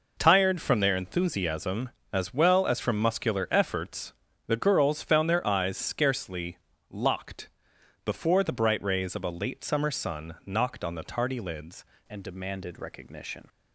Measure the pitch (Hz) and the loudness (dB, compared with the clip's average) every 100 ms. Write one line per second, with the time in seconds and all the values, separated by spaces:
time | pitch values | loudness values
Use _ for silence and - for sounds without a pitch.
0 | _ _ 160 190 190 180 - 117 98 92 | _ _ 6 6 4 0 2 4 4 2
1 | 92 175 180 101 87 80 95 98 127 _ | 0 0 0 0 -2 -2 -2 -2 -4 _
2 | _ 98 92 127 175 185 185 120 - 107 | _ -4 -2 2 6 6 4 0 0 2
3 | 113 - 117 98 92 196 190 85 90 - | 2 2 0 0 2 2 2 -2 -4 -10
4 | - _ _ _ - 113 196 185 143 151 | -12 _ _ _ -2 2 4 6 4 2
5 | - 156 160 170 110 98 92 95 - - | 2 2 4 0 2 2 0 -2 -8 0
6 | 147 131 - 90 87 - _ _ _ 101 | 0 0 -6 -6 -6 -10 _ _ _ -2
7 | 127 113 - - - _ _ _ _ _ | 0 0 -8 -16 -18 _ _ _ _ _
8 | - - 160 185 185 123 113 110 101 95 | -6 -2 2 2 2 0 0 2 0 0
9 | 92 98 92 85 113 - - 147 151 - | -2 -4 -6 -4 -4 -6 -4 -2 0 -2
10 | - 78 80 80 - 101 123 - 87 85 | -4 -6 -8 -12 -4 -2 -2 -2 -6 -6
11 | - - 123 127 92 78 78 - - _ | -6 -4 -2 -2 -4 -6 -10 -16 -20 _
12 | _ 104 98 92 95 98 90 85 82 - | _ -10 -8 -6 -6 -6 -8 -8 -10 -10
13 | 67 76 - - - _ _ | -14 -12 -10 -12 -14 _ _